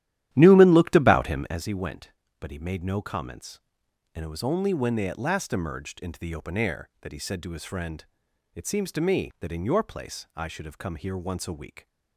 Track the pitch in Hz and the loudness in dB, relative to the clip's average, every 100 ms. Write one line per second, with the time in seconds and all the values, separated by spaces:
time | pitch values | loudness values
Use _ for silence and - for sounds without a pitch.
0 | _ _ _ - 175 190 185 165 165 175 | _ _ _ 8 10 12 10 10 6 4
1 | 117 67 - 69 - 85 107 98 90 - | 6 4 2 -4 -4 -6 -6 -6 -6 -8
2 | - _ _ _ 73 73 85 92 92 98 | -20 _ _ _ -14 -10 -8 -6 -4 -4
3 | - 95 64 60 - - _ _ _ _ | -4 -8 -8 -14 -18 -20 _ _ _ _
4 | _ - 80 78 120 175 196 170 120 113 | _ -12 -10 -6 -4 -2 -2 0 0 0
5 | 95 - 135 190 - 104 80 65 73 - | -4 -4 -4 -4 -4 -4 -4 -8 -14 -12
6 | 87 78 85 80 80 92 107 - - _ | -12 -10 -10 -10 -6 -4 -4 -4 -14 _
7 | - 76 - 95 87 80 - 98 85 80 | -16 -14 -10 -8 -8 -12 -8 -8 -8 -10
8 | - _ _ _ _ - - 208 190 156 | -16 _ _ _ _ -14 -6 -6 -4 -4
9 | 175 170 73 _ 76 85 98 190 220 - | 0 -2 -4 _ -8 -6 -2 -2 -2 -12
10 | - - - - 80 - 78 - 95 82 | -14 -16 -16 -10 -10 -10 -14 -10 -10 -8
11 | 98 95 87 92 - 76 69 - _ _ | -8 -8 -6 -8 -8 -10 -14 -18 _ _
12 | _ | _